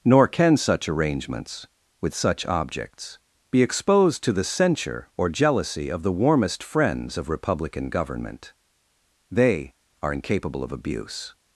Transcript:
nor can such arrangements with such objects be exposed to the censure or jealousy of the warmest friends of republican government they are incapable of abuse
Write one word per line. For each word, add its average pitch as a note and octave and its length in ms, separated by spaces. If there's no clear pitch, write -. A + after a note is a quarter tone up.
nor B2+ 240
can E3 300
such - 320
arrangements D2 760
with E2 140
such - 320
objects - 720
be B2+ 100
exposed F#3 640
to A#2 100
the F#2 100
censure A2+ 720
or F2+ 140
jealousy E2 600
of E2 120
the F#2+ 100
warmest A2 520
friends E2 560
of D2 100
republican D2+ 600
government A#1+ 640
they F#2 460
are D2 120
incapable C#2+ 500
of B1 80
abuse B1 640